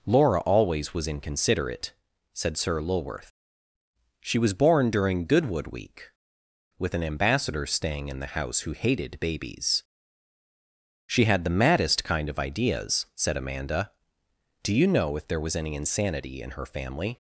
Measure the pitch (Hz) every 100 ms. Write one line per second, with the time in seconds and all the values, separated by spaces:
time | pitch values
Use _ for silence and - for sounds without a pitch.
0 | - 123 143 87 - 101 98 78 73 87
1 | 78 73 73 71 - 107 65 60 - _
2 | _ _ _ - 85 80 - 80 80 92
3 | 67 57 - _ _ _ _ _ _ _
4 | _ _ - 120 113 92 147 160 123 107
5 | 95 90 85 151 147 80 65 58 50 -
6 | - _ _ _ _ _ _ _ 92 87
7 | 82 76 101 135 - 76 71 - 82 73
8 | 71 67 69 80 65 - 85 73 120 135
9 | 67 76 82 78 64 - - - _ _
10 | _ _ _ _ _ _ _ _ _ _
11 | - - 113 95 85 90 127 175 80 -
12 | - 80 73 73 69 78 120 65 50 -
13 | - - - 71 65 67 69 80 104 _
14 | _ _ _ _ _ _ - 107 190 160
15 | 78 73 - 82 78 82 78 73 73 -
16 | 101 73 65 65 60 - - - 65 67
17 | 101 123 _